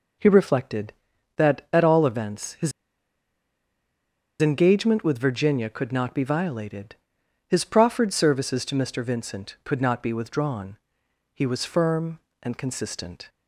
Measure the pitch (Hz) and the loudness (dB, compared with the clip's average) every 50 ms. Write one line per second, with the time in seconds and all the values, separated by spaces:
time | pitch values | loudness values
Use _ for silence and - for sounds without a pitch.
0 | _ _ _ _ - 214 185 196 180 - 143 123 - _ - 107 104 107 _ _ | _ _ _ _ 4 6 6 6 4 2 -2 -2 -2 _ -8 -8 -8 -10 _ _
1 | _ _ _ _ _ _ _ - 156 147 139 - _ _ - 170 165 160 160 165 | _ _ _ _ _ _ _ 2 2 2 2 0 _ _ 2 4 6 6 6 6
2 | 156 135 107 120 110 104 104 - - - - _ - 143 - _ _ _ _ _ | 4 2 0 -2 -6 -6 -8 -10 -12 -14 -8 _ -6 -6 -6 _ _ _ _ _
3 | _ _ _ _ _ _ _ _ _ _ _ _ _ _ _ _ _ _ _ _ | _ _ _ _ _ _ _ _ _ _ _ _ _ _ _ _ _ _ _ _
4 | _ _ _ _ _ _ _ - 156 151 143 - 170 180 202 202 - 226 220 214 | _ _ _ _ _ _ _ 0 2 2 4 4 4 4 4 4 4 0 0 2
5 | - 165 143 117 127 135 123 120 147 151 143 127 113 110 _ - 135 117 131 131 | 0 -2 -2 2 0 -2 0 2 0 0 2 0 -2 -6 _ -6 -6 -2 -2 -2
6 | 127 123 - 143 131 123 147 160 190 175 127 110 107 104 - 101 104 - - _ | -2 -2 -2 -4 -2 -2 -2 -2 -2 -4 -6 -8 -10 -10 -10 -12 -14 -14 -20 _
7 | _ _ _ _ _ _ _ _ _ _ - 175 - _ - 220 226 240 - - | _ _ _ _ _ _ _ _ _ _ -2 -2 -2 _ 4 4 4 4 4 0
8 | 233 202 - - 170 151 139 127 135 - 135 127 - - 143 135 131 - - 131 | -2 -2 0 2 2 2 2 2 -2 -4 -4 -4 -4 -2 -2 -2 -2 -2 -4 -6
9 | 120 120 123 117 110 - - 98 101 - - _ _ - 147 123 135 127 120 - | -4 -4 -4 -4 -4 -8 -10 -12 -12 -14 -18 _ _ -6 -2 0 0 0 0 0
10 | - 117 113 113 113 - - 151 147 147 127 104 98 98 107 _ _ _ _ _ | -2 -4 -4 -4 -6 -4 -4 -4 -2 -2 -4 -6 -8 -12 -14 _ _ _ _ _
11 | _ _ _ _ _ _ _ _ 143 127 127 120 - - - 175 165 165 160 160 | _ _ _ _ _ _ _ _ -2 -2 -2 -4 -6 -2 0 2 2 2 0 -2
12 | 165 165 160 - _ _ _ _ - 240 233 - - 131 - - 110 - - - | -4 -6 -10 -12 _ _ _ _ -8 -8 -6 -4 -6 -8 -6 -6 -8 -8 -8 -10
13 | 90 87 90 - - - _ _ _ | -12 -12 -14 -16 -20 -20 _ _ _